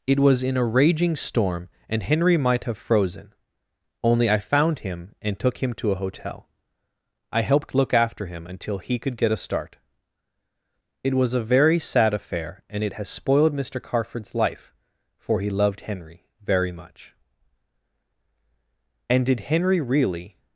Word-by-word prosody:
It 135 +1 +3
was 135 -2 +5
in 130 0 0
a 125 - +2
raging 155 +8 +3
storm 90 - -2 0.2
and 110 0 -2
Henry 170 +4 +4
might 125 -4 +1
have 115 -4 -4
frozen, 100 -2 -1 0.7
only 120 0 +4
I 105 0 +4
found 145 +7 +2
him 90 0 -8
and 105 -2 -3
took 125 +4 -1
him 130 -2 -1
to 110 -2 -2
a 95 -1 -3
hotel. 95 0 -7 0.8
I 115 - +2
helped 140 +3 +1
look 135 -1 +2
after 115 -2 +2
him 85 -1 -10
until 95 +2 -6
he 125 +7 -3
could 125 +2 -4
get 115 -1 +1
a 110 - +1
start. - - -5 1.3
It 135 0 0
was 130 -2 +2
a 125 -2 0
very 145 +9 +5
sad 110 -8 +2
affair, 85 -2 -6
and 105 0 -4
it 105 - -2
has 105 -2 -7
spoiled 145 +3 +3
Mister 135 -2 -4
Carford's 115 -3 -5
life, - - -2 0.4
for - - -1
he 100 +2 -2
loved 100 0 0
Henry 90 -4 -10
very 95 -3 +1
much." 85 -1 -17 1.9
"And 125 +1 +3
did 125 -3 +1
Henry 175 - +2
really 125 - -1
115 Hz, 160 wpm, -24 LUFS, 100-135 Hz, 1.9 s, was